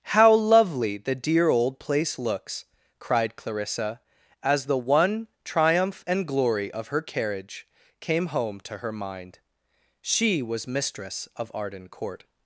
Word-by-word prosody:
"How 220 +1 +8
lovely 215 - +5
the 130 +6 -3
dear 160 +6 +3
old 125 +3 +2
place 150 +2 -1
looks!" 125 -2 -4 0.3
cried 115 -2 0
Clarissa, 105 +1 -4 0.4
as 140 0 +2
the 140 -1 +1
one 170 - +2 0.2
triumph 175 +4 +2
and 185 0 0
glory 120 -8 0
of 110 0 -8
her 150 +2 -1
carriage 100 -10 -5 0.3
came 165 +2 0
home 115 -10 -3
to 105 +1 -10
her 115 -2 -5
mind: 95 -4 -10 0.6
she 210 -9 +3
was 115 -1 -5
mistress 125 -7 -4
of 115 -1 -7
Arden 100 -3 -7
Court. - - -9
130 Hz, 140 wpm, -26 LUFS, 110-165 Hz, 0.6 s, How